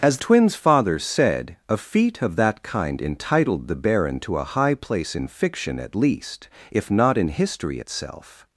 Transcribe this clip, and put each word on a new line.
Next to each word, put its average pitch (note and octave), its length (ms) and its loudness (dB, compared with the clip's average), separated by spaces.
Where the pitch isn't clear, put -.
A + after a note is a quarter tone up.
As C#3+ 160 4
Twins' A#3 380 4
father A2+ 460 2
said, D2+ 560 0
a A2 80 2
feat A3 460 0
of F#2 140 -2
that A2 260 0
kind D2 400 -4
entitled D2+ 640 0
the D#2 80 -4
Baron D2 460 0
to - 180 -4
a C#2 60 -2
high C#3 320 0
place F#2 400 -6
in C2+ 100 -4
fiction C2+ 540 -4
at B1 160 -10
least, - 520 -2
if G#2 220 -2
not A#2 260 4
in F2 100 2
history D2+ 520 -4
itself. - 680 -14